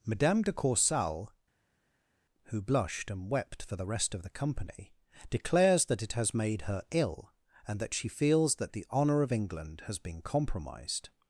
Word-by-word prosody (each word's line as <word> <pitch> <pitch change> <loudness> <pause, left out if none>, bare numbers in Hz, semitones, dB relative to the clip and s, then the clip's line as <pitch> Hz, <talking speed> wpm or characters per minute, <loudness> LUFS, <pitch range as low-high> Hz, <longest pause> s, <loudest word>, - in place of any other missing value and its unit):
Madame 150 - +3
de 210 -2 +1
Corsal, 135 - +2 1.1
who 110 -2 -5
blushed 110 -4 -1
and 95 -1 -8
wept - - -3
for - - -8
the 95 - -6
rest 110 +2 0
of 100 - -7
the 95 - -12
company, 135 - -7 0.3
declares 180 0 +5
that 125 -4 -1
it 110 - -4
has 115 -3 +1
made 110 -3 -1
her 100 -3 -4
ill, - - -1 0.3
and 105 0 -5
that 115 - -5
she 115 - -1
feels 155 +2 +4
that - - -6
the - - -9
honour 145 +2 +4
of 140 -3 +1
England 80 -8 -4
has 110 -4 -6
been 80 -1 -12
compromised." 145 +4 -4
115 Hz, 170 wpm, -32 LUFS, 100-145 Hz, 1.1 s, declares